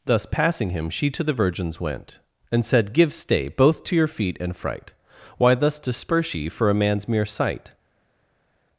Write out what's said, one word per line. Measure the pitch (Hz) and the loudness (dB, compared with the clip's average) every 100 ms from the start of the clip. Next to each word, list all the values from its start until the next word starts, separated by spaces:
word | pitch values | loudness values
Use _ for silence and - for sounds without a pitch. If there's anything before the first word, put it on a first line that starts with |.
Thus, | - 113 | 2 0
passing | - - 156 - 98 | 0 0 0 0 -2
him, | 87 80 | -2 -4
she | - 143 | -2 -4
to | - | -2
the | 156 | -4
virgins | 131 95 85 85 80 | 0 0 0 -6 -4
went, | 82 60 50 - _ _ _ | -6 -6 -12 -20 _ _ _
And | 120 | 0
said: | 117 123 104 | 4 2 2
"Give | 127 170 | 2 2
stay | - - 87 69 | 0 0 0 0
both | - 135 160 | 4 4 4
to | - | -2
your | 170 160 | 0 0
feet | - 95 - | 0 -4 -2
and | 90 | -6
fright. | 90 - 57 - _ _ - - - | -4 -6 -8 -14 _ _ -20 -20 2
Why | 123 | 2
thus | 127 147 - | 4 0 0
disperse | - 120 - 165 160 | -4 -4 0 -2 -2
ye | - 73 | -4 -6
for | - 107 | 0 2
a | 104 | 2
man's | 104 101 - | 2 0 0
mere | 110 | -2
sight? | 107 - 123 67 - _ _ _ _ _ _ _ _ _ _ | 0 -2 -4 -4 -12 _ _ _ _ _ _ _ _ _ _